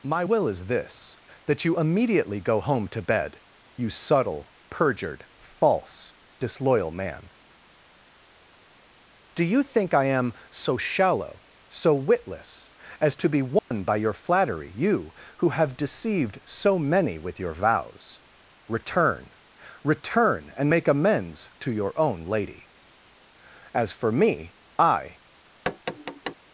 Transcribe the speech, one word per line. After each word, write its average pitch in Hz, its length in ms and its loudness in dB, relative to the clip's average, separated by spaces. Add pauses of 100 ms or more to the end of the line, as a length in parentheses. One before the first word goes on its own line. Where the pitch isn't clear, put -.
My 160 220 0
will 190 240 2
is 92 200 -4
this: - 520 -4 (280)
that 147 180 0
you 165 120 2
immediately 165 640 2
go 107 220 2
home 117 280 0
to 113 120 -6
bed, 87 400 -2 (380)
you 117 100 -2
subtle, 104 640 0 (160)
perjured, 110 580 -2 (120)
false, - 760 -2 (260)
disloyal 120 520 0
man! 87 420 -10 (2000)
Do 170 100 -2
you 214 200 2
think 196 320 0
I 139 100 6
am 127 300 0 (160)
so - 260 -2
shallow, 151 680 0 (220)
so - 260 2
witless, 135 760 -2 (320)
as 151 160 2
to 160 140 0
be 143 100 2
won 127 440 -2
by 107 120 2
your 107 160 0
flattery 110 600 0
you, 117 420 0 (240)
who 175 100 2
have 139 300 0
deceived 147 680 -2
so 196 340 0
many 143 400 2
with 85 200 -8
your 85 160 -4
vows! 87 680 -2 (480)
Return, 113 680 0 (480)
return, 147 760 0
and 143 120 2
make 160 200 4
amends 143 720 0
to 127 120 -4
your 104 240 -2
own 113 280 0
lady. 101 440 -6 (1040)
As 117 200 -2
for - 180 -2
me, 113 460 0 (200)
I 120 440 2 (1300)